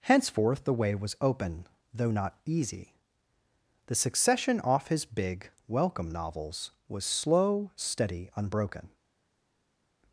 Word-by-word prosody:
Henceforth 140 - +4
the 135 - +2
way 105 -4 +1
was 105 0 -5
open, 95 - -1 0.3
though 120 0 0
not 100 -2 -2
easy. 155 - -3 0.9
The - - -3
succession 245 -2 +4
off 135 +2 +2
his 155 0 0
big, 95 -4 -5 0.2
welcome 120 - -1
novels 80 -2 -7 0.2
was 100 -3 -6
slow, 195 - +3
steady, 95 -5 -2
unbroken. 105 0 -4
110 Hz, 115 wpm, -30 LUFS, 95-160 Hz, 0.9 s, Henceforth